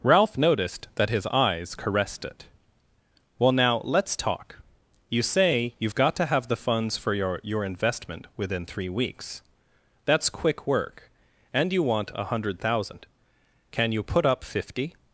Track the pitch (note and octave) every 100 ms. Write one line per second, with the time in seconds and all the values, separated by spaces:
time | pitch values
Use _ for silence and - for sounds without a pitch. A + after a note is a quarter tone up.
0 | B2 F3 G#3+ - D#3 B2+ F2+ - - -
1 | G#2+ A#2 F2+ C3 A#2+ E2+ F2 - A2 G2+
2 | G2+ - - - - _ _ _ _ _
3 | _ _ _ _ B2+ C3 B2 A#2 - D#3+
4 | - - A2 F#2 - - - _ _ _
5 | _ A#2+ A#2 F#3+ F#3 B2+ A#2+ _ A2 A#2+
6 | C#3 - D#3+ D3 A#2+ A#2 - A2+ A2+ -
7 | - G#2 F#2+ F2+ G#2 G#2+ G2 F2+ A2+ -
8 | - E2 - - G2 F#2 E2+ - F#2 F#2+
9 | B2 - - - _ _ _ _ _ _
10 | - D#3+ - - E3 - - B2+ D#2 -
11 | - _ _ _ _ B2+ F3+ F#3 C#3+ A2
12 | G2+ - G2+ A#2 G#2+ F#2 A2+ A#2 G2+ -
13 | - _ _ _ _ _ _ - A#2 A2
14 | - E3+ C#3+ B2+ - G2+ - - D3+ _
15 | _